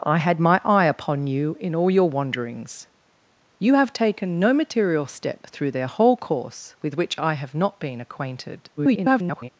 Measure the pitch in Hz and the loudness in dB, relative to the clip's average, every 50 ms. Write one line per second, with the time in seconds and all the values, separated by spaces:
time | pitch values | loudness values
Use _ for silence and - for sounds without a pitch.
0 | - 151 151 170 147 180 175 156 165 165 175 185 - - 208 196 180 156 139 - | 2 2 2 2 4 2 2 4 4 4 4 4 4 4 4 6 4 4 2 0
1 | - - 147 139 143 139 135 139 147 151 - - - 180 160 165 175 185 185 190 | -2 -4 -2 -2 -2 -2 0 0 -2 -2 -4 -4 -6 -4 -2 0 2 4 4 4
2 | 185 165 135 139 139 135 120 127 120 117 120 117 117 - - - - _ _ _ | 2 2 2 -2 -2 -2 -4 -4 -6 -8 -8 -12 -14 -14 -16 -18 -20 _ _ _
3 | _ _ _ _ _ _ _ _ _ _ _ _ 185 240 277 277 277 233 - - | _ _ _ _ _ _ _ _ _ _ _ _ 0 2 4 2 2 0 0 0
4 | 226 220 196 - 202 185 175 170 185 233 269 294 320 _ - 233 208 180 165 151 | 0 0 0 -2 -4 -4 0 2 2 4 4 2 0 _ 0 0 0 2 2 0
5 | 143 135 - - - 139 123 _ - - - - 147 139 127 135 127 127 - - | -2 -4 -10 -8 -8 -8 -8 _ -14 -20 -8 -4 -4 -2 -2 -2 -4 -4 0 4
6 | 220 247 247 - - - 165 127 117 120 - - - - - _ - 151 143 151 | 4 4 4 2 0 -2 -2 -2 -2 -8 -12 -16 -20 -20 -14 _ -8 -6 -2 -2
7 | 175 - - - 147 160 156 139 147 131 143 156 185 202 - _ - 139 127 117 | -4 -4 -4 -4 -2 -2 -2 -4 -8 -8 -2 -2 -2 -2 -2 _ -10 -10 -10 -10
8 | 120 _ - - 143 131 127 123 - - - 127 _ - _ - 147 277 233 - | -12 _ -10 -8 -8 -8 -8 -10 -12 -14 -14 -14 _ -14 _ 0 0 2 2 2
9 | 190 262 269 247 180 175 180 - - 123 _ | 2 2 2 2 0 -4 -6 -8 -10 -16 _